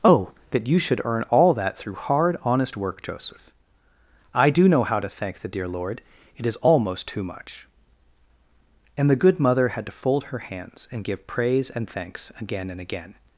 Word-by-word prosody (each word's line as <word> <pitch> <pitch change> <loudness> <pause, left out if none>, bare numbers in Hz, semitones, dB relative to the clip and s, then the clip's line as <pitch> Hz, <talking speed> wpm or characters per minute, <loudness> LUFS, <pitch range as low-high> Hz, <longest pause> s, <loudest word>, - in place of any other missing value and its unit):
"Oh, - - +7 0.2
that 115 - -1
you 170 +6 +4
should 130 -7 +1
earn 115 0 -1
all 175 +2 +7
that 95 -8 -3
through 100 -3 -10
hard, 165 - +1
honest 125 0 0
work, 95 -2 -5
Joseph! - - -9 0.8
I 140 - +6
do 175 +6 +6
know 165 - +5
how 110 -2 0
to 100 -1 -6
thank 100 -2 -8
the - - -9
dear 95 -4 -5
Lord; 90 0 -6 0.4
it 120 - -4
is 115 - -1
almost 110 - +3
too 105 - -5
much!" 90 -1 -12 1.3
And 140 0 +3
the 135 - +6
good 185 +6 +5
mother 125 -2 +4
had 110 -3 -7
to 100 - -10
fold 135 +5 -1
her 125 -2 -8
hands 95 -4 -9
and 115 -4 -7
give 95 -1 -6
praise 125 +2 +1
and 115 -5 -6
thanks 95 -2 -8
again 100 -4 -6
and 90 - -11
again. 90 - -9
115 Hz, 195 wpm, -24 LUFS, 95-140 Hz, 1.3 s, Oh